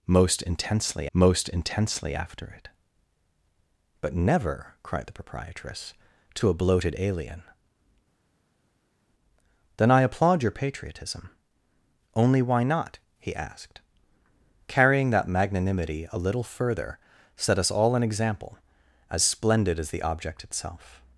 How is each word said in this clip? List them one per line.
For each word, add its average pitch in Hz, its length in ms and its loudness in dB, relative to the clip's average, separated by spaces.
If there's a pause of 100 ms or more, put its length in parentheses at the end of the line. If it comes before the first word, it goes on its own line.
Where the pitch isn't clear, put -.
"Most 90 340 6
intensely 87 720 -4
most 90 340 6
intensely - 680 -4
after - 340 -10 (100)
it. - 100 -20 (1300)
But 71 120 -4
never," 87 720 -2
cried - 240 -6
the - 60 -18
proprietress, - 800 -14 (420)
"to 104 140 2
a 87 40 2
bloated 87 460 2
alien!" 87 440 -6 (2250)
"Then 110 120 6
I 131 140 8
applaud 165 380 2
your 110 100 0
patriotism. - 800 -10 (840)
Only 127 280 4
why 120 220 2
not," 156 360 -4 (180)
he - 180 -8
asked, - 460 -12 (880)
"carrying 135 420 4
that 107 180 2
magnanimity 92 840 -2
a - 60 -6
little 101 260 -2
further, 117 560 -6 (360)
set 98 220 0
us 92 140 0
all 113 240 2
an 120 80 2
example 110 540 -4 (520)
as - 160 0
splendid 107 540 2
as 78 100 -6
the 82 140 -6
object 82 400 -6
itself?" - 600 -12 (140)